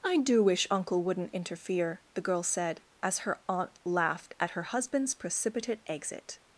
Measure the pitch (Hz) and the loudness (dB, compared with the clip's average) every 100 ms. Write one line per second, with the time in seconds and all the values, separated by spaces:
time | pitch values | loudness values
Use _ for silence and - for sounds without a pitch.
0 | 370 349 262 233 196 180 - 196 185 180 | 2 2 6 6 6 4 2 0 2 0
1 | 175 185 175 185 170 170 - 180 165 160 | 2 -2 -2 -4 -6 -8 -2 0 0 -4
2 | - - 185 180 175 - 170 160 - _ | -8 -6 -2 0 0 -2 -2 -4 -12 _
3 | 185 - 214 - - 185 180 - 175 175 | -2 -2 -2 -4 -2 -2 -2 -6 -2 2
4 | 165 170 - - 175 196 170 247 247 277 | 2 0 -8 -4 -2 -2 -2 -2 0 0
5 | 269 - 175 - 226 226 233 220 - 151 | 0 -4 -4 -2 -2 -2 -4 -6 -6 -8
6 | - - - - _ | -8 -10 -12 -18 _